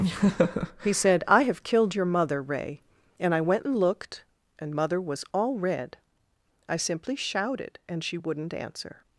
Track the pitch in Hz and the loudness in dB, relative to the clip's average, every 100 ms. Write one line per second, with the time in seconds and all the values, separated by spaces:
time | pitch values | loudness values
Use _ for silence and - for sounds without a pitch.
0 | 190 - 202 - 170 - - - 208 196 | 0 2 2 4 2 2 -8 -4 -2 2
1 | 196 180 - 214 262 180 - 233 214 202 | 4 4 6 6 6 -2 0 2 2 2
2 | 180 175 156 143 135 135 - 143 _ _ | 2 2 2 -2 -4 -6 -6 -10 _ _
3 | _ _ 180 165 160 196 285 247 180 208 | _ _ 0 2 2 2 2 2 2 2
4 | - - _ _ _ _ 151 147 156 180 | -8 -16 _ _ _ _ -6 -2 0 0
5 | 180 139 - 190 233 254 180 147 123 - | -2 -6 -4 -2 0 0 -2 -2 -6 -14
6 | _ _ _ _ _ _ - 165 - 165 | _ _ _ _ _ _ -6 -4 -2 -4
7 | - 277 - 196 220 269 - - - 170 | -4 -6 -4 -2 -2 -4 -8 -14 -8 -6
8 | - 170 165 151 165 - - - - - | -6 -6 -6 -6 -6 -8 -8 -10 -14 -16
9 | _ | _